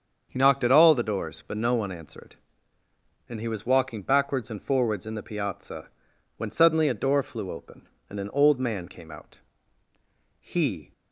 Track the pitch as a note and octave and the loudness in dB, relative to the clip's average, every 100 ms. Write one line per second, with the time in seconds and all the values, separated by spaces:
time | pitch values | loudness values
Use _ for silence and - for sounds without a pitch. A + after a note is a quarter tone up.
0 | _ _ _ B2+ C3+ C3 A#2+ C#3 E3 C3+ | _ _ _ 2 4 4 4 6 6 4
1 | G#2+ G2+ E2 - - G#2+ A#2+ B2 G2+ F2 | 0 -2 -4 -10 -6 -2 0 0 -2 -6
2 | D#2 - - - _ _ _ _ _ _ | -10 -14 -16 -20 _ _ _ _ _ _
3 | _ _ _ A2+ A2+ A2 A#2+ C3 B2+ A2 | _ _ _ -6 -4 -4 2 2 2 -6
4 | F#2+ C#3 - C3+ A2 G#2 - C3+ A#2+ G#2 | 0 0 2 -4 -4 -10 -2 0 2 -2
5 | A2 G#2+ - G#2 G2+ - - E2 - _ | -4 -8 -6 -4 -4 -6 -10 -10 -10 _
6 | _ _ _ _ A2 - E3 D#3 D3+ A#2 | _ _ _ _ -6 2 4 4 0 0
7 | C3+ C#3+ - A#2 F#2+ D#2+ - - _ _ | 0 0 0 -6 -4 -6 -10 -20 _ _
8 | _ G#2 G2 C#3 D3 B2+ B2+ G2+ F2 - | _ -8 -4 4 4 4 -2 -4 -8 -12
9 | D#2+ D2+ - - _ _ _ _ _ _ | -12 -14 -14 -20 _ _ _ _ _ _
10 | _ _ _ _ - F3 C#3+ F2 C#2+ _ | _ _ _ _ -6 0 0 -2 -12 _
11 | _ | _